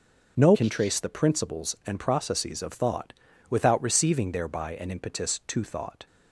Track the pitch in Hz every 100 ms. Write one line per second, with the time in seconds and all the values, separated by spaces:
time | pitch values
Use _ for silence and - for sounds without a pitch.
0 | _ _ _ - 147 208 110 - 101 -
1 | 90 - 151 151 82 82 82 - - 101
2 | - 139 - 98 - - 85 - 123 85
3 | - - _ _ _ 117 127 117 139 -
4 | 160 147 92 87 82 80 78 82 90 90
5 | - - 87 - - 123 101 78 - -
6 | - _ _